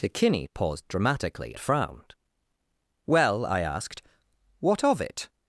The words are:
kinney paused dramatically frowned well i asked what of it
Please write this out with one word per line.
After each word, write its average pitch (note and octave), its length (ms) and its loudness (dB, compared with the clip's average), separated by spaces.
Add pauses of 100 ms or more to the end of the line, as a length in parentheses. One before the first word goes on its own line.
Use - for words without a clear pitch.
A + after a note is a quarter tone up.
kinney D#3+ 440 2
paused D#2 340 -2
dramatically G#2 720 -2
frowned A2+ 560 -2 (920)
well A#2+ 400 4
i F#2 160 0
asked D#2 400 -6 (580)
what G3+ 240 2
of C4 160 2
it - 300 -8 (180)